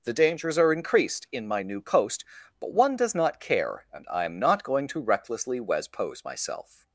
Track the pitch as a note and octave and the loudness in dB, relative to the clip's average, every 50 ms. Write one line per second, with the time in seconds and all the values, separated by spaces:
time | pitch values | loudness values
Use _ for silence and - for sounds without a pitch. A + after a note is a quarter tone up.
0 | _ A#2+ A#2 C#3 D#3+ D#3 E3+ D#3 - E3 D3+ E3 E3 D#3+ D#3+ E3 E3 - - A3 | _ -4 2 4 4 4 4 -2 -4 -2 2 4 4 4 4 0 0 4 4 4
1 | C3 - - - - _ - B2 A2 G#2+ G#2+ G2+ F#2+ F#2+ G2+ G2+ G2+ - - D#3 | 4 4 -4 -10 -10 _ -8 -8 -4 -2 -2 -2 -2 -4 -6 -8 -2 2 4 4
2 | G#2 - - - - - - - - _ _ _ - - - G3 B3+ C#4+ C4+ B3 | 4 2 -4 -10 -10 -16 -20 -20 -20 _ _ _ -8 0 4 4 4 4 4 0
3 | B3 A3 - F3 D#3+ D#3 - _ - - C3+ F#2 D2 A1 G1+ - - _ - D2 | 0 0 2 2 0 0 0 _ -2 0 2 2 2 -2 -6 -10 -14 _ -18 -18
4 | - - - F2 F2 E2 E2 F2+ A#2+ - G3+ G3 - - C3+ C#3 C#3+ C3+ - D#3+ | -12 -6 -4 -2 -2 -2 -2 0 2 2 2 2 0 -2 -2 -2 -2 -2 -6 -4
5 | B2+ G#2+ G#2 G2 - - A#2 G#2+ - C3 B2+ B2 A2+ F#2 D#2+ D2+ D#2 - - - | 2 2 2 2 2 -8 -8 -6 -4 -4 -4 -4 0 0 0 0 -2 -6 -6 -6
6 | G2 D2+ B1+ - _ C2+ C2 - - - - - - _ - _ _ _ | -6 -6 -6 -10 _ -12 -10 -8 -8 -8 -8 -10 -10 _ -20 _ _ _